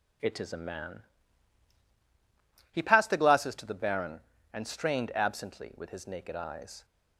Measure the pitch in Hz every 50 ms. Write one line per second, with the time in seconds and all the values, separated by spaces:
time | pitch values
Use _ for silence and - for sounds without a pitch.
0 | _ _ _ _ - 110 - - 98 92 - 82 82 87 85 80 78 90 - 110
1 | - _ _ _ _ _ _ _ _ _ _ _ _ _ _ _ _ _ _ _
2 | _ _ _ _ _ _ _ _ _ _ _ - - _ _ 170 160 - 220 220
3 | 214 - 202 156 156 147 147 139 - 135 - - - 104 104 92 110 101 98 95
4 | 90 82 78 80 _ _ _ _ _ _ - 110 110 - - - - 160 147 131
5 | 120 107 - 107 104 104 104 - - 95 - - - 58 - - 82 - - 92
6 | - 98 95 87 - - 80 85 85 78 76 78 65 - - - - _ _ _
7 | _ _ _